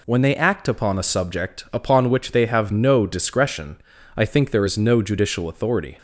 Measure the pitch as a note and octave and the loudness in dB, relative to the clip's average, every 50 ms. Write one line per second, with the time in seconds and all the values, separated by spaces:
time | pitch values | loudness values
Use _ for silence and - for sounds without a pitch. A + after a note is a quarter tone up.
0 | _ - A#2 B2+ C3 C#3 C#3+ - D#3+ F#3 G3+ - - - A2 - A#2 G#2 F#2+ F#2+ | _ 0 0 2 2 2 2 2 0 0 0 0 -2 -4 -2 0 0 0 0 -2
1 | F2+ - - G2 F2+ F2 F2 F2 F2+ - - - - - - A2+ - - C3+ C3 | -2 -2 -2 -2 -4 -2 -4 -6 -6 -6 -10 -18 -14 -8 -8 -8 0 2 2 4
2 | B2+ B2 B2+ B2+ - - - B2 A#2 A2 A#2+ A2+ G#2+ F#2 G#2 G#2+ A#2 C3+ C#3 A#2+ | 4 2 0 0 -2 0 0 0 2 2 0 0 0 0 0 0 2 4 4 4
3 | G#2 F2+ F#2 F2 - - - B2 C#3 C3+ - - D#2 D2 - - - _ _ - | 2 0 -2 -6 -6 -4 0 0 0 0 -2 -10 -12 -14 -16 -18 -20 _ _ -20
4 | - - - - A2 - - D3 C#3 B2 - G#2+ G2+ F#2+ - G#2 G#2+ A#2 A#2+ A#2 | -20 -12 -2 -2 -2 2 2 0 2 2 2 0 0 2 0 0 2 4 4 2
5 | G#2 G2 G#2 F#2 G#2 - - - E2+ E2 E2 - G#2+ A2+ B2 G2 D2+ B1+ - - | 2 0 0 0 0 -2 -2 -6 -6 -6 -6 -4 -2 -2 -2 -2 -2 -6 -14 -16